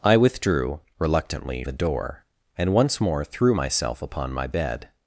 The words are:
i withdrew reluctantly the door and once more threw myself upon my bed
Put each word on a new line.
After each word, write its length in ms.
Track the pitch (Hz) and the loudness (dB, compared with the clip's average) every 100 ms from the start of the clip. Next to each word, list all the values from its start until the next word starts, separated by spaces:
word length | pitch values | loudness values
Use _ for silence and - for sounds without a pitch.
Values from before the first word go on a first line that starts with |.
i 140 | 104 113 | 6 6
withdrew 600 | 127 - 101 76 64 71 _ _ | 6 2 0 0 0 -6 _ _
reluctantly 640 | 80 80 - 73 67 64 | 0 0 0 -8 -8 -8
the 80 | 64 | -8
door 540 | 65 85 65 - - _ _ _ - | -2 -2 -2 -6 -10 _ _ _ -2
and 160 | 90 | 2
once 260 | 101 143 - | 4 2 0
more 240 | 101 73 | -2 -2
threw 320 | 73 - 123 | -4 2 2
myself 480 | 104 67 - 58 60 | 2 0 -2 -4 -6
upon 320 | 69 - 65 | -8 -6 -6
my 140 | 65 65 | -6 -4
bed 420 | 82 71 58 - _ | -4 -4 -6 -12 _